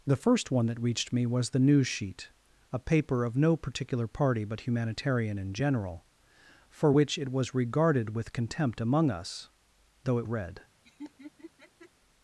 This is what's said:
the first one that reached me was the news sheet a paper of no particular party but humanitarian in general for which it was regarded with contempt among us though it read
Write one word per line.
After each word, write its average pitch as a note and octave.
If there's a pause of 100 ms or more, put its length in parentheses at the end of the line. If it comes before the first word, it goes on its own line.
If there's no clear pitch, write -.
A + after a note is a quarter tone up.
the C#3
first A#3+
one B2
that A#2
reached A#2
me B2
was B2
the C3+
news C#3
sheet - (420)
a B2+
paper D3
of A#2
no D#3
particular B2
party B2
but G#2
humanitarian A#2
in G2
general G#2+ (640)
for D3+
which C#3+
it C3
was C3
regarded B2+
with A2+
contempt A#2+
among C#3
us - (560)
though B2
it A2
read G2 (1600)